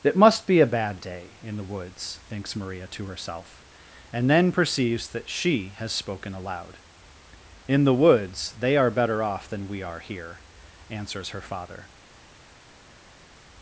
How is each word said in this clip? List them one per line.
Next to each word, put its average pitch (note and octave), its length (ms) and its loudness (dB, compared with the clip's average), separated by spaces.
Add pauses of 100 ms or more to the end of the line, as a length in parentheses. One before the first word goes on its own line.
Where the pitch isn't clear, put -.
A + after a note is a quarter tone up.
"It D3 120 4
must G#3+ 320 6
be F3+ 120 6
a B2 160 6
bad G#2 240 -2
day F2+ 440 -12
in G#2+ 140 -8
the G#2 60 -6
woods!" F#2 640 -10
thinks G2+ 280 -10
Maria F#2+ 320 -8
to - 180 -10
herself; F2+ 580 -12 (480)
and A#2+ 160 0
then E3+ 240 6
perceives B2 560 0
that - 220 -10
she G#2 480 -2
has A2 160 -8
spoken G2+ 400 -8
aloud. F#2 460 -10 (880)
"In C#3 160 4
the C3+ 100 6
woods B2 640 4
they B2 200 0
are C3 120 4
better A2 320 0
off G2+ 260 -4
than G2+ 200 -8
we G2 160 -6
are E2+ 160 -10
here," F2 420 -12 (480)
answers G2+ 400 -8
her G2 120 -10
father. F2+ 480 -12 (1700)